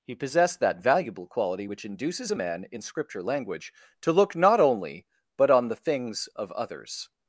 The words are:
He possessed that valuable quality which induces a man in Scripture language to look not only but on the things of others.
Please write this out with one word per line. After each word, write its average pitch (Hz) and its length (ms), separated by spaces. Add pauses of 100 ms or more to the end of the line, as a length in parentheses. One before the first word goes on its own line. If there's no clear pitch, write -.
He 123 120
possessed 165 440
that 90 220
valuable 120 460
quality 101 400
which 101 200
induces 139 460
a 208 60
man 90 380
in 117 100
Scripture - 420
language 98 500 (280)
to 165 100
look 190 240
not 196 240
only 95 480 (300)
but 139 140
on 123 180
the 110 80
things 123 580
of 98 160
others. - 580 (200)